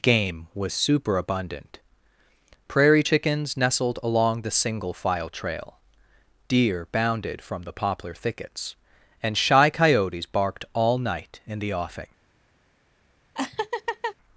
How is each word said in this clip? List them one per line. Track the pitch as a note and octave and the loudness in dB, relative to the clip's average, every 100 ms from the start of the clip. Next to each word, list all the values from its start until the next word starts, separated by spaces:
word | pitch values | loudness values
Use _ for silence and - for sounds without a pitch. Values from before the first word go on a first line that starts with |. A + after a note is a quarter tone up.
Game | B2+ A#2 F#2+ E2 E2 | 4 2 0 -6 -12
was | G2 F#2+ | -6 -4
superabundant. | - - D3 A2+ F#2+ F2+ F#2+ F2+ D2 - - _ _ _ _ _ _ _ _ _ | -2 0 0 2 -2 -2 -4 -4 -10 -12 -20 _ _ _ _ _ _ _ _ _
Prairie | C#3+ D3 D3+ | 4 6 6
chickens | D3 D3+ D3+ D3 D3 - | 4 0 0 -2 -4 0
nestled | B2+ - B2 A#2+ | 0 2 -2 -2
along | A#2 A2+ A2+ A2+ | 0 2 2 0
the | A2 | -2
single | - A#2 A2 F#2+ | -2 -2 -2 -6
file | - F#2+ F2 E2 | -2 -2 -2 -4
trail. | - F2+ D#2+ - _ _ _ _ _ _ _ _ | -6 -6 -6 -10 _ _ _ _ _ _ _ _
Deer | B2+ A#2+ F2+ E2 | 2 4 0 -4
bounded | A2+ A2+ A2+ F2+ - | -2 0 -2 -6 -10
from | - F2+ | -10 -10
the | F2 | -8
poplar | - G2+ F#2 F2+ | -4 -2 -2 -8
thickets | E2 A#2 - - - - - _ _ _ _ | -6 -6 -6 -12 -10 -14 -14 _ _ _ _
and | A2+ G#2 | -4 -2
shy | - C3+ D3 | 4 6 6
coyotes | D3+ D#3+ B2 F#2 F2 | 4 4 4 2 -4
barked | - G#2 G2 - - | -2 0 0 -2 -6
all | A2+ A2+ B2+ | 0 2 2
night | A#2+ E2 - - | -2 -6 -10 -20
in | - G#2+ | -10 -6
the | G#2 | -4
offing. | F#2 E2+ - - _ _ _ _ _ _ _ _ _ _ _ _ - C4+ - G#4+ A#4+ - G4 A4+ - _ | -4 -6 -10 -14 _ _ _ _ _ _ _ _ _ _ _ _ -8 -6 -6 -6 -4 -6 -6 -8 -8 _